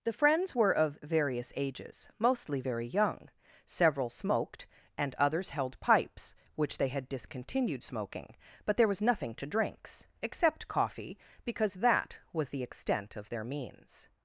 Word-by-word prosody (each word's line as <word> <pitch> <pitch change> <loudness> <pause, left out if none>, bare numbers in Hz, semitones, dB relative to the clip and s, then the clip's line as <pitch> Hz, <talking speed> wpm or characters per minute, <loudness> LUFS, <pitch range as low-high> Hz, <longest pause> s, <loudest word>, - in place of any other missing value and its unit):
The 230 - -1
Friends 305 - +4
were 220 -5 +6
of 155 -2 +2
various 145 -6 0
ages, 135 -2 -4
mostly 230 - +2
very 125 -3 -3
young. 205 - 0 0.3
Several 140 -8 +4
smoked - - -1 0.3
and 140 -3 -2
others 160 +6 +2
held 135 -3 -4
pipes - - +3 0.2
which 150 -1 -1
they 135 - +1
had 130 -1 -5
discontinued 135 - -2
smoking - - -6 0.3
but 210 - +1
there 230 -2 +6
was 200 -1 +2
nothing 210 - +1
to 140 - -6
drinks, 220 +10 -2 0.2
except 330 -3 +2
coffee, - - -2 0.3
because 220 -4 0
that 240 +5 +3 0.2
was 155 -5 -1
the 140 -2 -4
extent 105 -4 0
of 105 0 -10
their 115 -2 -4
means. 135 +1 -6
150 Hz, 150 wpm, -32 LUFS, 130-215 Hz, 0.3 s, were